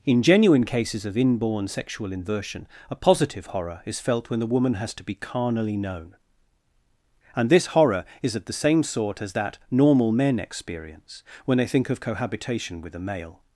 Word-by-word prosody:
In 120 -3 +4
genuine 180 - +7
cases 110 -2 -3
of 105 - -7
inborn 115 -5 +1
sexual 100 0 -7
inversion 100 +2 -7 0.2
a - - -7
positive 150 - +2
horror 85 -3 -7
is 110 - -5
felt 120 -2 -2
when 115 - -1
the 115 - -2
woman 125 +1 +1
has 110 +2 -7
to - - -14
be 105 - -7
carnally 115 -2 -3
known; 95 -3 -8 1.2
and 120 -1 +1
this 180 -2 +6
horror 135 - +4 0.2
is - - -1
of - - -6
the - - -8
same 155 +2 +3
sort 110 -9 -4
as 100 -3 -8
that 105 -2 -4
normal 130 -3 +5
men 130 +1 +2
experience 80 -5 -11 0.2
when 130 -1 +2
they 125 - +1
think 135 -2 +1
of 130 - -3
cohabitation 110 -6 -5
with 85 0 -15
a - - -10
male. 90 -3 -9
115 Hz, 180 wpm, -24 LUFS, 100-125 Hz, 1.2 s, genuine